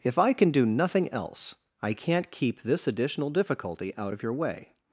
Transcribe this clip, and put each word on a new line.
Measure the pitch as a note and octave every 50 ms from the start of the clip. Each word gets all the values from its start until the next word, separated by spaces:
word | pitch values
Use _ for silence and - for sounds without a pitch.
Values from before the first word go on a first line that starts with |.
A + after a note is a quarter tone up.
| -
If | B2+ A#2+
I | E3 F#3+ B3 C4
can | - G#3 F3
do | D3 C#3+ B2
nothing | A2 G#2+ B2+ F3 F#3 - G3 F3+ -
else, | - A#2 F2 - - - - - - _ _ _ _ _
I | - G#2+ A2
can't | - - E3 E3 F3 - -
keep | - - C3+ A#2+ G#2+ -
this | - A2 D3 - -
additional | C#3+ A2 A2+ A#2+ D3 - - C#3+ D3
difficulty | D3 F#3 G3 - C3+ - - F#2 E2 - F#2 F#2+ -
out | - G#2 G2
of | G#2 G2+
your | - A2+
way. | A#2 C#3+ E3 B2+ E2 - - _ _ _ _ _